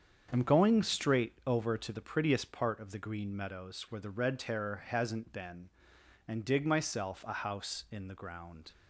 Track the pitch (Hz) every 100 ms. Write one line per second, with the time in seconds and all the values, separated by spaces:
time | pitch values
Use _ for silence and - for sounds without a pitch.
0 | _ _ - 123 123 147 208 226 - -
1 | 147 131 117 - - 120 113 110 - 110
2 | - - 156 127 - - 117 110 104 101
3 | 107 107 101 101 98 95 95 - - 110
4 | 104 98 123 131 - 110 104 101 - 120
5 | 120 113 113 101 90 87 90 _ - -
6 | - - - 113 107 139 147 156 151 113
7 | 95 95 113 104 104 101 - - - 107
8 | 95 98 95 85 85 80 78 -